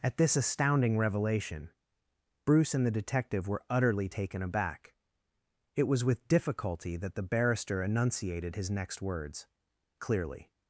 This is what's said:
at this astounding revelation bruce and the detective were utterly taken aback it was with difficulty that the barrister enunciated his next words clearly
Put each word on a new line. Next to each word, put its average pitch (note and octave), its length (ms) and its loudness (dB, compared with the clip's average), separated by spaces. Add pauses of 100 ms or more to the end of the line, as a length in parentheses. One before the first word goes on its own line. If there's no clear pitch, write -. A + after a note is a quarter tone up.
at B2+ 140 -2
this E3 180 4
astounding C3+ 600 2
revelation G#2 720 0 (760)
bruce D#3 300 4
and C3 140 2
the A2+ 100 0
detective G#2 500 -2
were G2+ 220 -4
utterly A2+ 400 2
taken F#2+ 340 -4
aback F#2 520 -4 (800)
it C#3+ 120 2
was B2 160 0
with B2 240 0
difficulty F#2+ 720 0
that F#2 180 -8
the G#2 80 -4
barrister A2+ 580 0
enunciated F#2+ 760 -2
his F#2+ 140 -4
next G2 320 -6
words E2 460 -6 (500)
clearly E2+ 520 -4 (200)